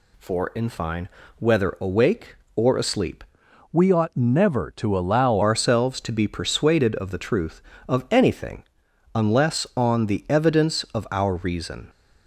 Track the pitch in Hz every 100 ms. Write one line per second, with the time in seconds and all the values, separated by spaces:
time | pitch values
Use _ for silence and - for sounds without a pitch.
0 | _ _ - 90 87 113 113 - 80 85
1 | 92 - - - 113 110 95 - 95 98
2 | 135 233 - - _ - 120 - 117 110
3 | 87 - - _ _ - _ 160 190 170
4 | 165 - 120 131 208 123 73 - 107 95
5 | 90 113 131 104 104 110 - 117 127 -
6 | - 110 104 - - - 147 165 117 -
7 | 95 90 - 107 80 - - - - 127
8 | - 240 180 - - - _ _ _ _
9 | _ 113 107 117 156 - - - 120 117
10 | 107 101 - 147 160 156 156 - - 113
11 | 98 98 98 90 90 87 - 58 - _
12 | _ _